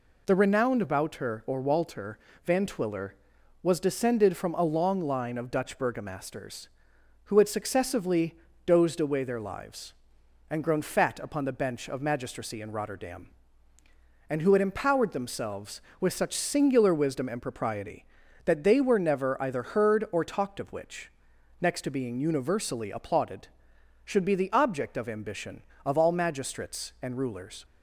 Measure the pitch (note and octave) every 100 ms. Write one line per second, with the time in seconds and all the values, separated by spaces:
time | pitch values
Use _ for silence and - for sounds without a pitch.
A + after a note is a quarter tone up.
0 | _ _ - F#3+ G3+ G#3 B3+ B3+ D3 C#3+
1 | D#3 - C3 A2 - C3 C3+ D#3 E3 -
2 | G2+ G#2 _ - - F3 G3 - A2+ G2+
3 | G2 - _ _ _ _ E3+ F3+ F#3 -
4 | A#3 A#3 G3+ E3+ F3+ D#3 E3+ D#3+ F3+ G3
5 | D3+ C3 B2 B2 B2 C3+ B2+ - B2+ A#2
6 | G2+ F#2+ - G#2+ G2+ - - _ _ _
7 | _ _ - G3+ G3+ G#3 - C4 B3+ B3
8 | F3+ E3+ E3 - _ _ - F3 E3+ -
9 | D3 C#3 C3 A#2+ G#2 G2 G#2 - - -
10 | _ _ _ _ _ D#3 D3+ D#3 - -
11 | D#3 - C3+ D#3 C3+ B2+ C3+ A#2+ - C3+
12 | D3 D3 B2 - A2+ A2+ G#2+ G#2+ G#2 F#2+
13 | F#2 F2 F2+ _ _ _ _ _ _ _
14 | _ _ _ D#3 F3 G3 G3 - C#4 C4+
15 | G#3 C#3+ B2 - A2+ G2+ G#2 - - -
16 | F#3 - F3 - - C#4+ C#4+ B3 G#3 D#3+
17 | C#3+ C3 B2+ A#2+ C3+ - B2 G#2+ F2+ -
18 | _ _ - - - D#3 E3+ C4 B3+ A3+
19 | E3 C#3 C3+ C3 C3+ B2 B2 G#3+ G#3+ G#3+
20 | G#3+ E3+ D#3 - G3 - A2 - - -
21 | - _ _ _ _ - F3 E3+ D#3+ C3+
22 | B2 B2 D#3 D3+ B2+ G#3 - B2 G#2 -
23 | - D#3+ A2+ G2 - _ _ _ _ _
24 | - G3+ F3+ F#3+ F#3+ A#3 C#4+ C#3+ A2 C3+
25 | A#2 G#2+ G#2+ G2 G#2 G2 - - C#3 C#3+
26 | E3 F3 E3+ C#3 B2+ - G2 - - -
27 | B2+ B2 C3 F#2+ G2 - - _